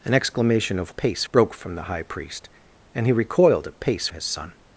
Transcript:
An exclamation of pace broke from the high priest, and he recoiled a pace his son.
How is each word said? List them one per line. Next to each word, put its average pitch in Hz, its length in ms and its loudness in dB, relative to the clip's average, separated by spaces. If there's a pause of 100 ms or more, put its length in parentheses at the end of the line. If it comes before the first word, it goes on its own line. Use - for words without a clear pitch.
An 120 120 0
exclamation 117 640 2
of 87 100 -6
pace - 440 -4
broke 117 220 4
from 90 220 -12
the 80 80 -8
high 82 200 -6
priest, - 460 -12 (460)
and 117 100 -2
he 127 60 4
recoiled 117 560 4
a - 40 -10
pace - 380 -4
his - 160 -12
son. - 280 -8 (240)